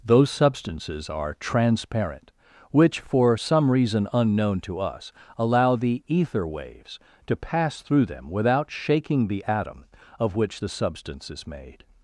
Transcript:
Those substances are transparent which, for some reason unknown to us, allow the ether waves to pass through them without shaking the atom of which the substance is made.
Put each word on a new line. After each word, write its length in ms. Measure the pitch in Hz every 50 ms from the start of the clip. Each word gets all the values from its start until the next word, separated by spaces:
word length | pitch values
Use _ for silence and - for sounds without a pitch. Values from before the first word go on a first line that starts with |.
| -
Those 260 | - 117 123 143 135
substances 800 | - - 147 143 135 - - - 82 78 - - 80 76 78 -
are 280 | 76 76 76 76 76 _
transparent 920 | - - - 120 117 117 113 104 - _ - 113 101 80 69 - _ - _ _ _ _ - - - _
which, 280 | - 139 165 165 - -
for 360 | - - - 131 123 120 117
some 360 | 107 - - 160 156 151 131
reason 380 | 127 131 127 110 110 107 101 98
unknown 480 | - 120 117 110 104 107 107 104 98 90
to 180 | - - 90 90
us, 340 | 98 85 62 - - - _ - - - -
allow 400 | - 113 117 120 123 127 127 127
the 280 | 117 123 123 120 131 _
ether 400 | - 160 180 170 - - 110 87
waves 540 | 80 78 76 67 64 58 55 - - - - _ _ _ _ _
to 100 | - 113
pass 460 | - - - - 165 165 151 - -
through 240 | - - 147 143 123
them 240 | 80 73 65 64 71
without 400 | 87 101 107 120 123 143 151 _
shaking 580 | - - - - 147 156 - - 151 135 117 95
the 160 | 104 98 -
atom 400 | - 107 107 92 - - - - _ - - - - - -
of 160 | 117 104 87
which 240 | 113 110 98 -
the 120 | - 107 98
substance 600 | - - 117 101 80 - - - 71 71 - -
is 160 | 71 - -
made. 380 | - 76 69 65 65 67 _ - _ _ _